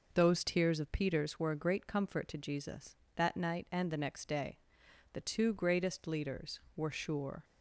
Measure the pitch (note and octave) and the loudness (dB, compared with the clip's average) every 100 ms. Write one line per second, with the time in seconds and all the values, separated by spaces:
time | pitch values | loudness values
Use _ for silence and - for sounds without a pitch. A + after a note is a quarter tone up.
0 | _ - F3 F3 - F3 E3 D#3 D3+ - | _ 6 6 6 2 2 4 2 -2 0
1 | F#3+ E3 D3+ - D#3+ D3+ E3+ G3 - G#3 | 2 2 0 -2 -2 0 0 0 0 -2
2 | G3 D#3+ - D3 C#3+ C#3+ - - - - | 0 -4 -4 -8 -6 -6 -6 -12 -14 -20
3 | _ - E3+ - E3+ E3+ - F3+ F3+ D3+ | _ -2 0 0 -2 -2 -2 -2 0 0
4 | C#3+ - - D3 C3 - _ _ - - | -2 -6 -4 -4 -4 -10 _ _ -20 -20
5 | - - - - A3+ G3 F3 F3+ F3+ - | -12 -8 -4 0 0 2 2 2 0 -4
6 | - D#3 C#3 B2+ - - - - D#3 - | -4 -4 -2 -6 -10 -14 -12 -4 -4 -4
7 | - D3 C#3 - - _ | -4 -2 -4 -8 -14 _